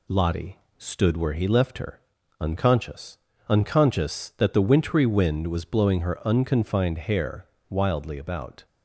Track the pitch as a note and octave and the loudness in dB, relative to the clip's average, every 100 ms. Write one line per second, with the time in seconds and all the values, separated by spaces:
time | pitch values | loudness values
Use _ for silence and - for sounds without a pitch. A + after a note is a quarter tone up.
0 | _ F#2+ F2 E2+ E2+ - _ _ - - | _ 0 0 -2 -8 -14 _ _ -16 0
1 | F#2 E2 D#2+ D2+ F#2 A#2 C3 - - - | 2 2 -4 -2 0 2 0 -4 -12 -12
2 | _ _ _ _ D#2+ F2 B2+ B2 - - | _ _ _ _ -6 0 4 2 0 -16
3 | - - _ _ - G#2 G2+ D#3 D3 G2 | -20 -20 _ _ 0 2 2 2 2 2
4 | D2 - - _ G2+ G#2+ G2 C#3+ - E3 | -4 -6 -14 _ 2 2 4 2 2 0
5 | B2+ G2+ F2 D2+ E2 E2+ - A2 G2+ F#2 | 2 2 2 0 -4 -6 -2 0 2 2
6 | F2 - A2 A#2 C3 B2 A2 G2+ F2+ D#2+ | -2 -4 0 0 2 0 0 -2 -2 -4
7 | - G2+ C#2 - - _ _ F#2+ G2 D#2 | -2 -2 -2 -8 -18 _ _ -2 -2 -2
8 | D2+ C#2+ D2+ E2+ C2 - _ _ | -6 -10 -8 -8 -10 -18 _ _